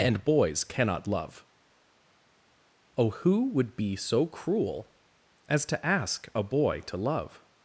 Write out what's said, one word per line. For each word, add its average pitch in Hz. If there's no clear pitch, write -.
And 101
boys 110
cannot 104
love. 87
Oh, 117
who 220
would 127
be 101
so 117
cruel 147
as 147
to -
ask 160
a 107
boy 101
to -
love? 110